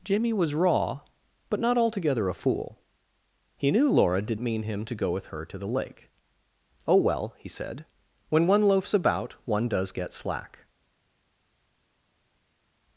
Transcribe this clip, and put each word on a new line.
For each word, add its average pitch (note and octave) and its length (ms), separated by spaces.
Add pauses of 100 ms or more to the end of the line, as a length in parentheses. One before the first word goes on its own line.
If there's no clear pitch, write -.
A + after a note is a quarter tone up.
Jimmy A3+ 300
was E3 220
raw, C#3+ 460 (480)
but D#3 100
not A#3+ 180
altogether D#3+ 520
a F2+ 40
fool. - 460 (760)
He C#3 140
knew C4 200
Laura G2 300
did G#2+ 180
mean A2+ 260
him G#2 220
to A#2 100
go F#2+ 160
with F#2 160
her D2+ 180
to - 120
the G2 100
lake. - 420 (800)
"Oh, F3+ 100
well," G2 400
he - 120
said. - 360 (440)
"When D#3+ 160
one G3+ 180
loafs G3 300
about, A2+ 400 (120)
one A2 220
does F#2+ 240
get F2+ 220
slack." - 520 (2250)